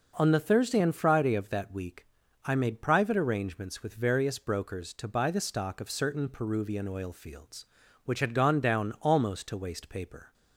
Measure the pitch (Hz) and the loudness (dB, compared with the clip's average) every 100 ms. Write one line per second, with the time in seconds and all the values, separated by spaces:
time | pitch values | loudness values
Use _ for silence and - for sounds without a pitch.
0 | _ - 156 156 - 220 247 233 170 151 | _ 2 4 4 4 4 4 2 2 2
1 | 165 156 135 107 98 101 95 95 90 - | 4 4 4 0 -2 -6 -4 -8 -8 -12
2 | _ _ _ _ - 135 123 110 - 165 | _ _ _ _ -2 0 0 -2 2 2
3 | 208 208 139 104 98 - 95 - 110 110 | 4 2 2 0 -2 -6 -10 -10 -12 -2
4 | 120 127 135 131 - 101 95 92 85 - | 0 2 0 -4 -2 -2 -2 -8 -10 -12
5 | 110 117 135 190 - 113 95 - - - | -6 -2 0 -2 -4 -4 -6 -8 -10 -2
6 | 147 147 139 - 110 107 107 104 98 95 | -2 -2 -6 -4 -2 -2 -2 -4 -4 -6
7 | 92 87 80 69 76 - - _ _ _ | -8 -10 -16 -18 -16 -18 -18 _ _ _
8 | - 123 135 117 135 151 127 113 104 - | -6 -2 0 2 4 4 2 2 0 -2
9 | 151 156 110 92 - 104 92 82 - 98 | 2 4 2 -2 -8 -8 -6 -10 -10 -10
10 | 87 - - _ _ | -10 -14 -20 _ _